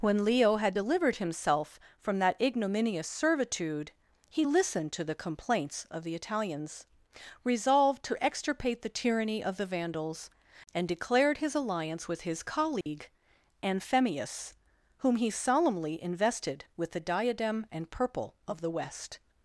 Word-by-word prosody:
When 205 -2 +4
Leo 225 -1 +6
had 210 -3 +2
delivered 250 - +2
himself 155 -5 0 0.2
from 205 -2 -1
that 185 +2 +3
ignominious 220 -7 +1
servitude, 230 - 0 0.4
he 315 -1 +2
listened 285 - +2
to 170 -1 -4
the 155 - -2
complaints 165 - -2
of 165 +1 -8
the 165 0 -5
Italians; 170 -6 -5 0.6
resolved 265 +3 +5
to - - -3
extirpate 260 -4 0
the 225 - -5
tyranny 220 -2 0
of 190 0 -2
the 205 0 -2
Vandals; 165 -3 -5 0.4
and 170 +1 0
declared 250 - +3
his 305 -1 -2
alliance 170 - -2
with 165 -1 -4
his 165 -1 -4
colleague, 240 - -2 0.5
Anthemius, 200 +7 0 0.5
whom 255 -3 +4
he 230 -1 +2
solemnly 225 - +2
invested 180 - -1
with 165 -1 -4
the 175 - -4
diadem 220 +5 0
and 165 0 -7
purple 250 -1 -3
of 210 -6 -6
the 165 -1 -2
West. 165 - -6
210 Hz, 140 wpm, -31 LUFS, 165-245 Hz, 0.6 s, Leo